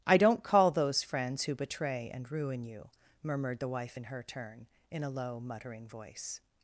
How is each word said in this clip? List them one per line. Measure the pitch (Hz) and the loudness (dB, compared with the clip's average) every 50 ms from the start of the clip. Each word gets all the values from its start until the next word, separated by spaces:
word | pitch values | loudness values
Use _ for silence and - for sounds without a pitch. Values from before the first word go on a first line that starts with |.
| _ | _
"I | - 190 | 8 8
don't | 180 202 220 233 233 - | 10 10 8 6 4 0
call | - - 202 190 180 | 6 8 8 8 8
those | 151 165 147 139 139 - - | 6 4 2 2 2 -2 -2
friends | - - 135 127 123 135 131 - | -2 -2 -2 -2 -2 -2 -4 -2
who | - 143 | -4 -2
betray | - 139 - - - 160 139 131 120 117 113 - | -4 -4 -6 -4 -4 -4 -4 -4 -4 -6 -8 -8
and | 127 123 120 | -10 -8 -6
ruin | 147 156 147 135 131 123 120 | -6 -4 -4 -4 -4 -6 -6
you," | 113 110 104 - - _ _ _ _ _ _ | -8 -10 -14 -16 -18 _ _ _ _ _ _
murmured | - 151 143 139 139 127 127 117 | -6 -4 -4 -2 -2 -4 -4 -4
the | 135 127 | -4 -4
wife | 127 127 120 117 - | -4 -6 -6 -8 -10
in | 127 120 | -12 -12
her | 110 131 127 | -10 -10 -10
turn, | 117 - - 135 117 107 110 113 113 _ _ _ _ _ | -10 -10 -10 -10 -12 -12 -14 -18 -20 _ _ _ _ _
in | 170 160 | -8 -6
a | 147 139 | -6 -4
low, | 131 131 123 123 120 117 | -4 -6 -6 -6 -6 -8
muttering | 120 123 117 107 - 127 113 110 113 110 | -8 -8 -10 -10 -10 -12 -12 -12 -14 -14
voice. | 113 110 107 85 - - - - - - _ _ _ _ | -14 -14 -14 -14 -14 -14 -12 -12 -12 -14 _ _ _ _